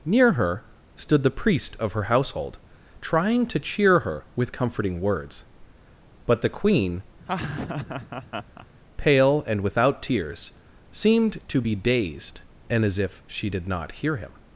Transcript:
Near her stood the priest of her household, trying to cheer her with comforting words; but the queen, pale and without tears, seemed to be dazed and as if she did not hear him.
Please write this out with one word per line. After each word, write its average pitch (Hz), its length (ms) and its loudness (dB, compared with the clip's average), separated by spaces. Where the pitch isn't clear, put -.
Near 240 300 4
her 98 320 0
stood 147 280 2
the 135 80 4
priest - 460 0
of 107 160 -4
her 104 100 -2
household, 104 560 -2
trying 220 460 2
to - 120 -2
cheer 185 400 4
her 78 360 -4
with 123 160 0
comforting 104 480 -2
words; 87 460 -2
but 117 160 2
the 113 80 0
queen, 95 540 0
pale 139 480 4
and 104 160 -2
without 117 400 2
tears, 85 500 -4
seemed 220 560 2
to 139 140 0
be 110 160 0
dazed 98 680 -2
and 117 160 2
as 98 140 0
if 95 300 -4
she - 240 -8
did 92 160 -6
not 87 240 -6
hear 147 240 -4
him. - 220 -14